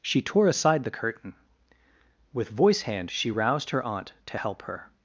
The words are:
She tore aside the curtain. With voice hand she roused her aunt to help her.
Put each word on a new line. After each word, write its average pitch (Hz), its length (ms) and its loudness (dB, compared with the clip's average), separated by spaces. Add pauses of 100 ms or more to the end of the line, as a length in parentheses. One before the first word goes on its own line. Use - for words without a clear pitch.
She - 200 2
tore 208 260 4
aside 156 360 4
the - 80 -4
curtain. - 420 -6 (1000)
With 117 160 -2
voice 180 340 4
hand 95 280 -4
she - 220 -2
roused 113 400 0
her 135 120 0
aunt 101 300 -6 (140)
to - 120 -8
help 101 280 -6
her. - 260 -10 (140)